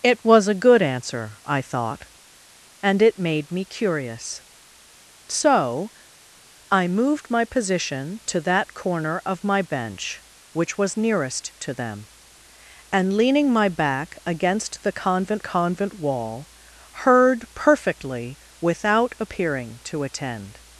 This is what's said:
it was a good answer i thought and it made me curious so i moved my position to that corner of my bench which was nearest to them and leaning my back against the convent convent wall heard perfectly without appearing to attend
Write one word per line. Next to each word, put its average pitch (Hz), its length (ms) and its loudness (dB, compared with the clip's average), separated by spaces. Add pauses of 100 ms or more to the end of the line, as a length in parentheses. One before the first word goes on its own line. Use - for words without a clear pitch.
it 247 220 2
was 226 220 8
a 208 80 0
good 233 260 6
answer 127 640 -4
i 139 160 -2
thought 117 460 -6 (760)
and 196 220 4
it 220 160 4
made 156 320 -2
me 180 140 -4
curious 139 760 -6 (840)
so 180 640 0 (800)
i 185 160 2
moved 247 420 0
my 233 140 0
position 185 840 -4
to 180 140 -2
that 180 340 0
corner 165 500 -4
of 185 200 -6
my 196 180 2
bench 117 600 -8 (300)
which 165 240 -2
was 196 200 -2
nearest 208 640 -2
to - 120 -8
them 107 360 -8 (840)
and 190 200 2
leaning 262 400 4
my 214 160 4
back 151 580 -2
against 180 560 -2
the 208 80 0
convent 190 540 -2
convent 185 580 -2
wall 127 520 -6 (460)
heard 254 640 4
perfectly 135 800 0 (240)
without 214 580 2
appearing 135 640 -6
to 151 200 -6
attend 113 580 -8 (200)